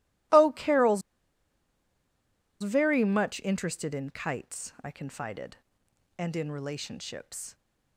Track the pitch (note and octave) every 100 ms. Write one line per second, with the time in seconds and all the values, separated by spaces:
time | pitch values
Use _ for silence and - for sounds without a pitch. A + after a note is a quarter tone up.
0 | _ _ _ D4+ D4+ - - C#4+ A#3+ G3+
1 | - _ _ _ _ _ _ _ _ _
2 | _ _ _ _ _ _ G#3 C4 D4+ C#4+
3 | G#3 G3+ G3+ - F#3+ F#3+ F3+ - D#3 C#3+
4 | C#3 - E3 B2 - - - - C#3+ -
5 | C#3 - A#2 F#2+ B1 - _ _ _ _
6 | _ - E3+ E3 D3+ D3 C#3 D3 - D3+
7 | - - - - - - _ _ _